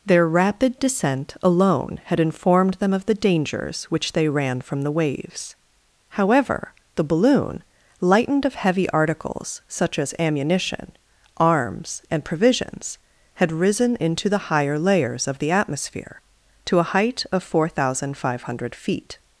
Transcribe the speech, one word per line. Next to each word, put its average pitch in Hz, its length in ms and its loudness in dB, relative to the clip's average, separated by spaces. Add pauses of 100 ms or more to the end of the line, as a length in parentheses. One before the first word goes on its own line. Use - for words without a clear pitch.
Their 175 220 4
rapid 196 520 0
descent 147 640 -2
alone 180 600 2
had 165 140 0
informed 180 560 2
them 196 180 0
of 190 120 -4
the 220 80 2
dangers 170 720 0
which - 280 -4
they 160 140 2
ran 135 340 -2
from 139 200 -6
the 147 100 -2
waves. - 640 -4 (540)
However, 220 640 0 (220)
the 170 80 0
balloon, 170 600 2 (360)
lightened 226 440 2
of 277 120 -2
heavy 190 340 0
articles, - 760 -2
such - 320 -2
as 143 180 -4
ammunition, 156 800 -2 (400)
arms, 156 720 0
and 156 160 -4
provisions, - 720 0 (380)
had 170 160 2
risen 202 460 2
into 165 300 0
the 202 220 -2
higher 147 300 0
layers 151 480 0
of 135 100 -4
the 151 140 -2
atmosphere, - 720 -4 (440)
to 180 140 2
a 165 100 0
height 220 420 0
of 185 120 0
four 165 260 0
thousand 139 480 -2
five 123 260 -4
hundred 120 300 -8
feet. - 460 -6 (200)